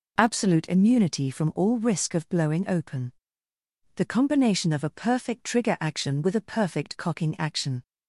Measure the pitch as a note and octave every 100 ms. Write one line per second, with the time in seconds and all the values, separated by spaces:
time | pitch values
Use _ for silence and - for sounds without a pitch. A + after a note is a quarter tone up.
0 | _ - A3+ - G3+ D#3+ - F3+ G#3 B3
1 | F3 - C3+ - D#3 - G3 A#3+ A#3 F3
2 | - E3+ - F3 D#3 D#3 F#3+ F3 - C3+
3 | B2 _ _ _ _ _ _ _ _ -
4 | F3+ G#3+ C#4 D4 B3 F#3 E3+ D3+ D#3 -
5 | G#3+ B3 - A3+ - A#3+ A3+ E3+ D#3 -
6 | - C#3 E3+ A3 - A3+ F#3+ D3+ - -
7 | F3 D3+ D#3 - D3+ - C#3+ B2+ _ _